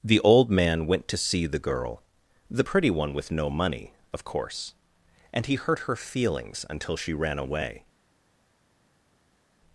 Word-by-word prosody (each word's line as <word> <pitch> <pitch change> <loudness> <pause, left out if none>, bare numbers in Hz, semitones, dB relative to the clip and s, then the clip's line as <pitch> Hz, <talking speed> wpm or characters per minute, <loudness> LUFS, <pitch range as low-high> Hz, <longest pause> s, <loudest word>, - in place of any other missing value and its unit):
"The 110 -1 +6
old 115 +3 +9
man 85 -4 +3
went 95 +2 +1
to - - -1
see 85 -2 +1
the 80 - -3
girl 60 - -4 0.5
the - - +1
pretty - - +3
one 75 -2 -1
with 75 +3 -6
no 75 -2 -1
money, 90 +6 -3 0.2
of - - -8
course - - -6 0.6
and 120 -1 -2
he 140 -1 +1
hurt 160 -1 -1
her 125 - -1
feelings 125 -3 -3
until - - -5
she 85 - -4
ran 75 -1 -2
away. 70 +1 -5
85 Hz, 155 wpm, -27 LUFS, 75-115 Hz, 0.6 s, old